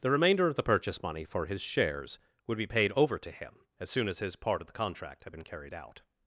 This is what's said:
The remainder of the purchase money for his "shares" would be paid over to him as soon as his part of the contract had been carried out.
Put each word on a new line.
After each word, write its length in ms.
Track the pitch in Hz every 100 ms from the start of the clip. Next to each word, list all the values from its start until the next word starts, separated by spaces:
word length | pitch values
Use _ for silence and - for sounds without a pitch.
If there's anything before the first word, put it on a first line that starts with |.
The 100 | 131
remainder 360 | 143 175 196 175
of 80 |
the 80 | 135
purchase 380 | 120 101 - 85
money 240 | 87 80
for 200 | 82 95
his 160 | 80 98
"shares" 580 | - - 87 71 65 - _ _ -
would 100 | 110
be 100 | 101
paid 240 | 117 101
over 240 | 95 147 101
to 120 | 85
him 280 | - 65 _ _ _
as 100 | 90
soon 180 | 131 107
as 120 | 90
his 160 | 98
part 260 | - 113 90
of 60 | 82
the 60 |
contract 520 | - 107 85 76 69
had 100 | -
been 100 | 82
carried 320 | 82 82 71
out. 280 | 82 73 - _ _